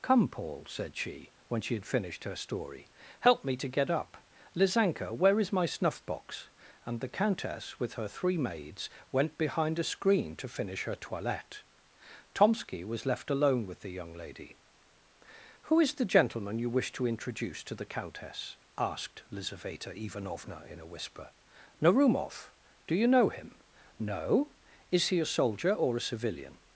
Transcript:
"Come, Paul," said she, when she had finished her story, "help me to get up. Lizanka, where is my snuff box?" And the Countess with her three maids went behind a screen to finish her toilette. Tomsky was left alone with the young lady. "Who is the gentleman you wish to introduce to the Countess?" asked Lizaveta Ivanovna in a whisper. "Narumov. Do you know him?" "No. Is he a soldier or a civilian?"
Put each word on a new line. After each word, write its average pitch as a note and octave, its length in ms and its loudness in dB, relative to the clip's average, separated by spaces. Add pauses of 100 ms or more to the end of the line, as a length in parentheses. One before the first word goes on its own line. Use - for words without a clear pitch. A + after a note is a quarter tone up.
"Come, B3 280 6
Paul," D2+ 380 -6
said E2 300 -8
she, C#2+ 340 -8 (160)
when A2+ 140 0
she A#2+ 140 -2
had G2+ 100 -6
finished F#2+ 380 -2
her F#2+ 120 -6
story, D2 520 -8 (320)
"help - 240 4
me C3+ 140 0
to C#3 100 -4
get C#3 240 2
up. - 340 -4 (300)
Lizanka, F3+ 580 2
where F#3+ 260 6
is G#3 140 2
my F3+ 140 2
snuff - 400 0
box?" - 420 -6 (380)
And A#2+ 140 -2
the B2 80 -4
Countess - 720 -2
with A#2+ 140 -2
her A2 140 -4
three F3+ 300 0
maids F2 520 -4 (220)
went D3+ 260 2
behind D#3+ 400 0
a E3 60 -2
screen C#3+ 540 2
to - 100 -8
finish G2 380 -4
her G#2+ 100 -2
toilette. - 680 -6 (680)
Tomsky G#3 500 2
was A2+ 220 -4
left - 240 -2
alone C#3 380 2
with F2+ 140 -10
the G2 100 -8
young E2+ 220 -8
lady. D#2+ 440 -12 (1040)
"Who D#4+ 160 4
is D#4+ 140 4
the G#3+ 200 -2
gentleman A2 440 4
you A#2+ 120 -2
wish A#2+ 240 0
to B2+ 140 0
introduce A2+ 580 -4
to A#2 100 -8
the G#2 100 -8
Countess?" - 720 -8 (220)
asked F#2+ 500 -4
Lizaveta F#2 680 -8
Ivanovna F#2+ 720 -8
in D#2 120 -12
a D#2+ 100 -14
whisper. - 420 -12 (480)
"Narumov. F#3 760 4 (340)
Do D3+ 80 2
you G#3 100 4
know B3 240 8
him?" - 300 -10 (400)
"No. G#2 540 2 (360)
Is F3+ 200 2
he F#3 100 2
a D#3 160 -2
soldier B2+ 360 2
or D#3+ 240 2
a A#2+ 60 0
civilian?" E2+ 560 -4 (180)